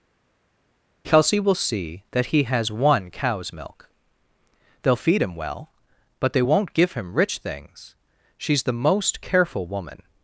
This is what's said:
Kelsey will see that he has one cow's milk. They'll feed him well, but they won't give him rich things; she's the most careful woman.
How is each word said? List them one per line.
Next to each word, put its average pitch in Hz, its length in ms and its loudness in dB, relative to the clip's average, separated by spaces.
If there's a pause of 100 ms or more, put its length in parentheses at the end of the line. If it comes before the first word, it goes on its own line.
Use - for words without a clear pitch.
(1040)
Kelsey 160 320 6
will 196 160 2
see 92 560 -4
that 123 160 0
he 151 160 2
has 113 300 -2
one 110 400 2
cow's 107 400 -4
milk. - 360 -14 (920)
They'll 127 140 4
feed 180 260 2
him 92 140 -4
well, 78 340 -8 (480)
but 131 140 -2
they 131 100 2
won't 156 320 2
give 175 200 2
him 92 200 -8
rich 160 260 0
things; - 560 -12 (440)
she's 143 240 0
the 123 100 -2
most 151 480 0
careful 170 460 -2
woman. 90 340 -8 (220)